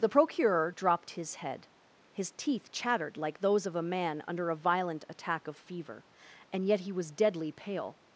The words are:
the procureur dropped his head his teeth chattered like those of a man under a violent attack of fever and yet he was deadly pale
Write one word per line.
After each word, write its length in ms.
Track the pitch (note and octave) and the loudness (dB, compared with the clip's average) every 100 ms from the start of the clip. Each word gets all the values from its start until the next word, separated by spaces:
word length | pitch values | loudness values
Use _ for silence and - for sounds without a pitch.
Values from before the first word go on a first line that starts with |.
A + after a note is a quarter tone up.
the 80 | A3 | 6
procureur 640 | - - - A#3+ F3 D#3+ | 6 6 4 4 4 2
dropped 420 | F3+ F#3 E3+ - | 2 2 2 -2
his 260 | - D#3+ - | -10 -8 -8
head 320 | D3 - - _ _ _ _ | -8 -10 -14 _ _ _ _
his 180 | - F#3 | -6 -6
teeth 400 | - - A#3+ - | -4 -2 -2 -4
chattered 460 | - A#3+ A#3 D3+ - | -6 0 0 -2 -4
like 240 | D#3 - | -6 0
those 240 | G3 G#3 | 2 2
of 100 | F#3+ | 2
a 60 | E3+ | -2
man 420 | E3+ F3+ E3+ D3+ - | -2 -2 -2 -4 -6
under 240 | F3 E3+ | -4 -2
a 40 | |
violent 500 | D#3+ E3+ F3+ F3+ D#3 - | 0 2 2 0 -6 -10
attack 380 | - - D#3+ - | -10 -6 -4 -6
of 100 | C#3+ | -14
fever 480 | - F3+ D3 A2 - - - - - | -12 -10 -10 -14 -18 -20 -20 -20 -8
and 140 | F#3+ F#3+ | -2 2
yet 140 | G#3 | 2
he 120 | F#3 | 0
was 180 | F#3 D#3+ | -4 -6
deadly 400 | D3 G#3+ E3 D#3 | 2 2 2 -6
pale 460 | - G3+ F#3 G2+ - _ | -8 -8 -6 -6 -10 _